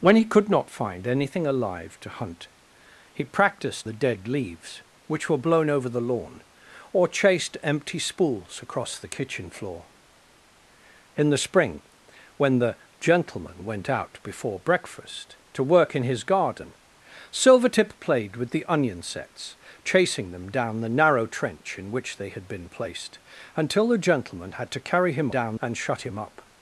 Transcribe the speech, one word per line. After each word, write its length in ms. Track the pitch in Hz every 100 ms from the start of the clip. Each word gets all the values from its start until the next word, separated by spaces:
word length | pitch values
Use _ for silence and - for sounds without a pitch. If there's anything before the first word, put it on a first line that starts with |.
When 140 | 180
he 100 | 220
could 240 | 220 214 202
not 220 | 165 -
find 340 | - 110 90
anything 400 | 107 135 139 190
alive 540 | 151 131 107 87 85 -
to 100 | -
hunt, 380 | - 98 85 - _ _ _ - - -
he 100 | -
practiced 640 | - - 202 - 131 -
the 80 | 110
dead 340 | 110 131 104 98
leaves 560 | 143 104 85 - - - _ -
which 220 | 151 -
were 80 | 151
blown 320 | 165 165 151
over 180 | 143 127
the 140 | 120
lawn, 420 | 120 120 76 - - - - - -
or 160 | 196 175
chased 480 | - 196 180 - -
empty 340 | 156 147 - 170
spools 640 | - - 170 107 87 -
across 380 | 120 139 113 -
the 80 | 95
kitchen 420 | - 135 - 90
floor. 360 | - 101 85 85 _ _ _ _ _ _ _ _ _ - - _
In 140 | - 151
the 80 | 139
spring, 440 | - 190 135 73 _ _ - - -
when 240 | - 139 127
the 160 | 120 - - _
Gentleman 640 | - 175 160 - 78 87
went 260 | 98 107 90
out 300 | 123 92 -
before 380 | 104 - 127 95
breakfast 760 | - 175 - - - - - - _
to 100 | -
work 320 | 135 175 151
in 80 | 151
his 220 | 127 123
garden, 480 | - 190 147 104 - - _ _ - - -
Silvertip 720 | - 262 254 240 - 208 -
played 340 | - 135 104
with 140 | 104 123
the 160 | 160
onion 360 | - 160 127 87
sets, 540 | - - - - - - - -
chasing 460 | - 185 180 - 92
them 180 | 90 92
down 320 | 131 113 110
the 80 | 113
narrow 360 | 127 156 131
trench 540 | 110 - 127 78 - -
in 100 | 95
which 280 | 127 - -
they 140 | 101
had 180 | 110 95
been 180 | 101 87
placed, 520 | - 85 87 - - - - -
until 320 | - 160 202 226
the 100 | 233
Gentleman 560 | 180 151 - 90 92
had 180 | - 101
to 100 | 127
carry 320 | - 175 180
him 180 | 143 139
down 320 | 127 113 110
and 160 | 123 113
shut 300 | - 131 -
him 100 | 101
up. 240 | 104 - - _